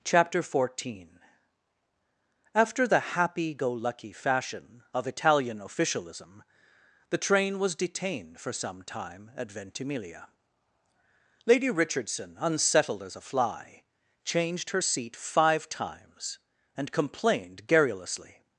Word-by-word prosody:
CHAPTER 170 Hz, 0 st, +5 dB
fourteen 120 Hz, -, -3 dB, 1.3 s
After 225 Hz, +3 st, +4 dB
the -, -, +6 dB
happy 170 Hz, -2 st, 0 dB
go 125 Hz, -, -1 dB
lucky 120 Hz, -2 st, -5 dB
fashion 130 Hz, -2 st, -2 dB
of 125 Hz, +1 st, -2 dB
Italian 130 Hz, -6 st, +3 dB
officialism, 95 Hz, -, -4 dB, 0.7 s
the 170 Hz, -, +1 dB
train 195 Hz, +1 st, +3 dB
was 195 Hz, -3 st, +1 dB
detained 180 Hz, -, -4 dB
for -, -, -6 dB
some 95 Hz, 0 st, -6 dB
time 95 Hz, +3 st, -11 dB
at 125 Hz, -4 st, -7 dB
Ventimiglia. 105 Hz, -, -8 dB, 1.2 s
Lady 255 Hz, +3 st, +6 dB
Richardson, 120 Hz, -, -1 dB
unsettled 155 Hz, -8 st, +3 dB
as 95 Hz, -, -11 dB
a -, -, -14 dB
fly, -, -, -3 dB, 0.4 s
changed 170 Hz, 0 st, -1 dB
her 190 Hz, -, +1 dB
seat 135 Hz, -10 st, 0 dB
five 160 Hz, -1 st, +3 dB
times, -, -, -8 dB, 0.4 s
and 140 Hz, +1 st, -5 dB
complained 135 Hz, -, -1 dB
garrulously. 100 Hz, -, +2 dB
145 Hz, 110 wpm, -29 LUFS, 105-170 Hz, 1.3 s, the